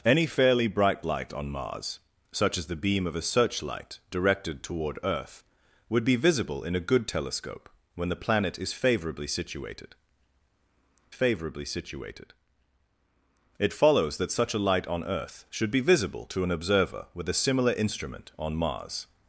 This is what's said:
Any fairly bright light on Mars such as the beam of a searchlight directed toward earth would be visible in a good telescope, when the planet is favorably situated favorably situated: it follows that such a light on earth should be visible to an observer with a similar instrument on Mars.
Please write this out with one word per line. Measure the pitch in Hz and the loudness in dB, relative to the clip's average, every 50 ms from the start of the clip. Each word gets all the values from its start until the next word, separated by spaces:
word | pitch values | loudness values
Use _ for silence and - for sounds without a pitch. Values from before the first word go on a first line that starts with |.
| _ | _
Any | 113 131 165 165 | 4 4 4 4
fairly | - - - 131 127 127 123 117 | 0 2 4 6 6 6 4 2
bright | 110 92 101 101 98 92 - - | 2 2 4 4 4 4 2 -2
light | 80 76 67 65 - | -2 -2 -2 -4 -8
on | - 69 71 71 | -8 -6 -6 -6
Mars | 71 69 62 52 - 55 - - - - _ _ _ _ _ _ - | -6 -6 -6 -8 -8 -8 -10 -10 -12 -12 _ _ _ _ _ _ -2
such | - 107 95 - | 0 2 2 2
as | 95 80 | -2 -4
the | 82 87 | -6 -6
beam | 78 101 98 101 98 92 | -2 0 2 2 2 0
of | 85 73 | -2 -4
a | 82 | -4
searchlight | 80 - - 123 120 107 - - - 71 57 50 - _ - - _ _ | -4 2 4 4 4 4 0 -6 -6 -8 -8 -10 -12 _ -16 -18 _ _
directed | - 90 90 98 98 - - 85 76 65 - | -4 2 4 4 2 2 -2 -8 -8 -8 -8
toward | - 87 82 78 76 71 - - | -8 -6 -4 -4 -4 -6 -4 -2
earth | 98 85 69 64 - - - _ _ _ _ _ _ _ _ _ _ | -2 -2 -2 -6 -10 -18 -20 _ _ _ _ _ _ _ _ _ _
would | 110 120 113 | 0 2 4
be | 131 127 | 2 2
visible | 117 131 175 165 123 98 - 73 69 - | 4 4 2 2 2 -2 -4 -4 -6 -4
in | 85 87 | -2 -2
a | 90 82 | -2 2
good | - 127 123 110 | 4 2 2 2
telescope, | - - 82 69 64 - - - 67 50 - _ - _ _ _ _ _ | 0 -4 -4 -4 -4 -6 -8 -8 -10 -12 -14 _ -20 _ _ _ _ _
when | - 87 | -6 -4
the | 87 87 | -4 -4
planet | - - - 110 107 101 87 - | -4 0 0 2 2 2 0 -4
is | - 92 90 - | -6 -8 -8 -6
favorably | - - 131 120 98 82 80 71 69 73 | 0 2 2 2 2 -2 -6 -8 -6 -6
situated | 71 - - 82 - - 73 62 53 52 - - _ - _ _ _ _ _ _ _ _ _ _ _ _ _ _ _ _ _ _ _ _ _ _ _ | -6 -4 -6 -6 -6 -8 -10 -8 -10 -10 -14 -18 _ -20 _ _ _ _ _ _ _ _ _ _ _ _ _ _ _ _ _ _ _ _ _ _ _
favorably | - - 127 123 113 82 80 78 65 71 71 | -2 0 2 2 2 0 -2 -6 -6 -8 -8
situated: | - - 87 80 - - 69 58 52 53 - - _ - _ _ _ _ _ _ _ _ _ _ _ _ _ _ _ _ _ _ _ _ _ _ _ _ | -6 -6 -6 -6 -6 -10 -10 -10 -12 -12 -14 -18 _ -20 _ _ _ _ _ _ _ _ _ _ _ _ _ _ _ _ _ _ _ _ _ _ _ _
it | _ 104 98 - | _ 0 0 4
follows | - 151 151 147 113 82 76 - | 6 6 6 8 6 4 2 0
that | - 92 87 | -2 -2 -2
such | - - 120 - - | 0 0 0 0 0
a | 107 101 | 0 2
light | 98 92 92 90 | 2 2 2 0
on | - 87 85 - | -2 -4 -4 -2
earth | - 95 80 - - - - - _ | -2 -4 -4 -4 -8 -12 -20 -20 _
should | - - 113 104 | -4 -2 -2 0
be | 113 131 | 0 0
visible | 127 160 190 - 101 82 71 57 60 | 4 4 4 4 4 -2 -4 -8 -10
to | - - 95 90 | -6 -2 0 0
an | 87 | 2
observer | 87 80 82 92 101 98 90 - - 52 - _ _ | 0 0 2 4 4 4 4 2 -2 -12 -12 _ _
with | 90 82 | -6 -4
a | 82 87 | -2 -2
similar | - - 139 131 131 123 123 - | 0 0 2 2 2 2 2 2
instrument | - 107 101 - - - 69 60 - - - _ | 2 0 -2 -2 -4 -8 -8 -10 -12 -14 -18 _
on | - 78 78 78 | -6 -4 -2 0
Mars. | 82 82 78 62 50 50 - - - - _ _ _ _ | 0 0 -2 -2 -4 -8 -10 -10 -12 -12 _ _ _ _